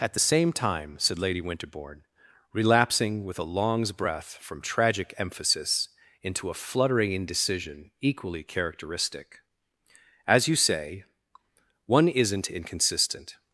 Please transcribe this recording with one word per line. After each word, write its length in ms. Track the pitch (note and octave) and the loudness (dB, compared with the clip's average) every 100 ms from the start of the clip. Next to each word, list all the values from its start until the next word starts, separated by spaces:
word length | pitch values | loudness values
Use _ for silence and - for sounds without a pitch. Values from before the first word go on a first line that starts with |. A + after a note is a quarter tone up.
"At 140 | A2+ | -2
the 40 | - | 0
same 360 | - D#3 E3+ | 4 4 4
time," 440 | - A#2 E2 D2+ D2 | 2 0 0 -6 -2
said 200 | - E2+ | -2 0
Lady 240 | F#2+ F2+ | 0 -2
Winterbourne, 600 | F2 E2+ D#2 D#2 C#2+ D2 _ _ - _ _ | -4 -8 -8 -12 -14 -16 _ _ -20 _ _
relapsing 720 | G#2+ A2 A#2 A#2+ - G#2+ G#2+ G2 | 0 6 6 6 2 0 -2 -6
with 120 | F2+ | -6
a 60 | |
longs 480 | E2 F#2 A2 A2+ G#2+ | -2 0 2 2 -2
breath 460 | G2 F2+ D#2 - - | -2 -4 -4 -10 -18
from 220 | - D2 | -14 -10
tragic 520 | - - A2+ G#2 F2+ - | -4 2 2 2 -6 -6
emphasis 720 | F#2+ - D#2+ D#2 D2 - - _ _ _ | -8 -4 -2 -2 -2 -4 -4 _ _ _
into 260 | F#2+ F2+ F2+ | -6 -4 -6
a 60 | |
fluttering 580 | E2 - B2+ C3 B2 G#2 | -8 -4 0 4 4 2
indecision 800 | F#2+ F2 F2 - F#2 F#2 D2 D2 _ | 0 -2 -2 -2 -2 -4 -14 -20 _
equally 420 | C#3 C#3 F#2+ E2+ | -2 -2 -6 -8
characteristic, 1000 | D2 - E2+ - D#2 E2+ - C#2+ C#2+ - _ _ _ _ _ _ _ _ - | -6 -4 -4 -6 -10 -4 -4 -6 -16 -20 _ _ _ _ _ _ _ _ 4
"as 220 | A#2+ C#3 | 4 6
you 80 | D#3+ | 2
say, 480 | - E2 D2+ F#2+ - _ _ - _ _ _ _ | 2 0 -4 -12 -16 _ _ -20 _ _ _ _
one 240 | - C3 E3+ | 2 4 6
isn't 420 | B2+ A2 G2 - | 4 2 2 -4
inconsistent. 840 | F2 E2+ F2 - F2 - C#2 - - _ | -8 -8 -2 0 0 -2 -4 -14 -20 _